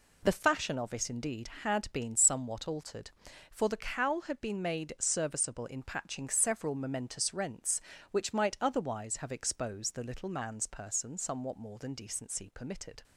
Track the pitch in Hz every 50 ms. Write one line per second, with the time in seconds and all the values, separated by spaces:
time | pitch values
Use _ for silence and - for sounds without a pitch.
0 | _ _ - _ - 196 190 - - 302 302 - - - 151 127 120 113 127 113
1 | - - 123 120 123 151 127 110 117 - - - - 214 208 214 - - - 135
2 | 117 117 110 - 220 180 143 131 127 113 110 113 - 170 156 151 - - - 110
3 | - - - _ - - - - - - - - 220 214 220 - - - - -
4 | 254 277 311 349 - - 285 - - 220 202 190 185 175 165 160 160 147 - -
5 | - - - 175 160 147 139 - - - 120 - 117 - 135 131 127 - - -
6 | - - - - 135 127 - - - 233 220 - - 151 139 135 135 131 139 131
7 | 123 123 - - - - - 185 196 156 107 - _ - - - - - - -
8 | - - - 202 - - - 214 214 202 - - 226 269 254 262 170 135 113 107
9 | 107 110 - - - 131 131 - - - - - 131 113 101 98 110 - - 127
10 | 120 120 127 - - 190 185 143 117 113 110 107 - - - - 104 98 - -
11 | - 117 147 185 - - 135 127 127 131 113 95 113 107 104 107 - 131 139 123
12 | 104 104 - - 110 - - - 98 104 _ - 123 143 196 - - - - -
13 | - _ -